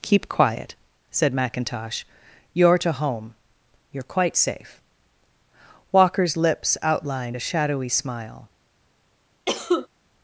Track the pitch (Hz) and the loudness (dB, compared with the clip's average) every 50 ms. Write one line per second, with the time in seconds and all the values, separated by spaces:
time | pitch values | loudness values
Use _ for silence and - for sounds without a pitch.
0 | - - 202 196 - _ - - 147 117 113 - - - - _ _ _ _ _ | 2 4 2 2 2 _ 2 2 2 2 2 -4 -10 -12 -16 _ _ _ _ _
1 | _ _ - - 160 143 127 135 127 120 - 123 123 - 127 110 110 113 - - | _ _ -2 0 0 2 2 0 -2 -2 -2 -4 -6 -4 -6 -8 -8 -8 -10 -10
2 | - _ _ _ _ - - - _ _ _ 175 175 170 175 175 - 175 143 120 | -12 _ _ _ _ -20 -20 -20 _ _ _ 4 6 6 6 4 2 -2 -2 0
3 | 151 143 120 110 107 113 - _ _ _ _ _ _ _ _ _ _ _ - 143 | -2 -2 -2 -4 -8 -12 -18 _ _ _ _ _ _ _ _ _ _ _ -10 -10
4 | - - - 185 180 175 - - - - - - - - - _ _ _ _ _ | -10 -4 0 0 0 2 2 0 0 0 -2 -6 -12 -20 -20 _ _ _ _ _
5 | _ _ _ _ _ _ _ _ _ _ _ _ - - - - _ _ - 190 | _ _ _ _ _ _ _ _ _ _ _ _ -20 -20 -20 -20 _ _ 6 6
6 | 185 180 - - 185 165 - 165 160 165 - - - - - - - 156 160 - | 6 6 4 0 0 0 0 2 2 2 2 0 -2 -4 -4 -2 0 0 0 0
7 | - 143 135 131 123 120 120 123 - - - 160 151 147 147 135 131 123 - - | -2 -6 -6 -6 -6 -6 -8 -8 -6 -4 -2 0 0 0 -2 -2 -2 -2 -4 -4
8 | - 135 120 117 110 110 120 127 110 - _ _ _ _ _ _ _ _ _ _ | -4 -4 -8 -8 -10 -12 -14 -18 -20 -20 _ _ _ _ _ _ _ _ _ _
9 | _ _ _ _ _ _ _ _ _ 359 - - - - 359 285 - _ _ _ | _ _ _ _ _ _ _ _ _ -6 -6 -6 0 0 0 0 0 _ _ _
10 | _ _ _ _ | _ _ _ _